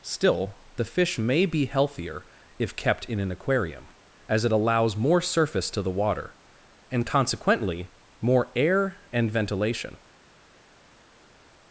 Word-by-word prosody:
Still, 95 +1 0 0.2
the 120 - -2
fish 180 -1 0
may 130 - +3
be 160 -6 0
healthier 135 -7 -2 0.3
if - - -3
kept - - -1
in 110 - -3
an 95 -1 -2
aquarium, 110 -1 -2 0.4
as 110 +1 +2
it 120 - +2
allows 115 0 +3
more 150 +11 +3
surface 160 - +1
to 105 - -2
the 95 -1 -2
water, 100 +3 -2 0.5
and 120 -2 -1
consequently 105 -8 +1 0.3
more 125 +1 +3
air 190 +8 +2
and 120 -3 +1
ventilation. 110 +1 -2
115 Hz, 130 wpm, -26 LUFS, 105-140 Hz, 0.5 s, may